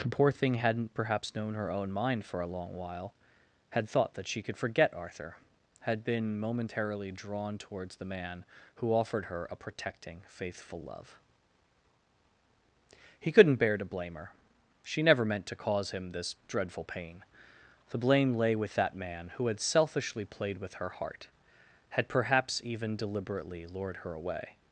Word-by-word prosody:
The 125 -3 -3
poor 145 0 +8
thing 130 -1 +2
hadn't 115 -1 +1
perhaps 110 -2 -1
known 110 0 -3
her 105 -2 -3
own 100 -1 -3
mind 115 +1 0
for 90 - -5
a 85 - -4
long 90 -1 -7
while; 90 +1 -8 0.6
had - - 0
thought - - +2
that - - -8
she - - -2
could - - -7
forget - - +4
Arthur; - - -10 0.5
had 110 -2 -1
been 110 -3 -1
momentarily 110 -3 -3
drawn 105 +2 -6
towards 95 -3 -10
the 95 0 -9
man 90 -1 -7 0.3
who 115 -2 +2
offered 115 -3 +1
her 85 -1 -6
a - - -6
protecting, 85 +3 -10
faithful 90 -1 -10
love. - - -14 2.0
He 165 - -2
couldn't 150 - +11
bear 110 -2 +5
to 100 - -5
blame 90 -2 -7
her: - - -12 0.5
she 155 - -1
never 155 -7 +9
meant 105 -4 -1
to - - -7
cause 100 -4 0
him 90 -2 -7
this 85 0 -4
dreadful - - -3
pain. 85 0 -10 0.7
The - - -3
blame 130 0 +6
lay 115 0 +4
with 105 -2 -3
that - - +3
man 90 -2 -8
who 125 -2 0
had 110 -2 -2
selfishly 150 -6 +3
played 100 -1 -5
with 95 -2 -9
her 90 - -5
heart, - - -8 0.6
had - - +1
perhaps 130 -2 +3
even 115 -2 -4
deliberately 100 -5 -5
lured 95 +1 -6
her 90 - -6
away. 80 -1 -6
105 Hz, 165 wpm, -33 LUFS, 90-115 Hz, 2.0 s, couldn't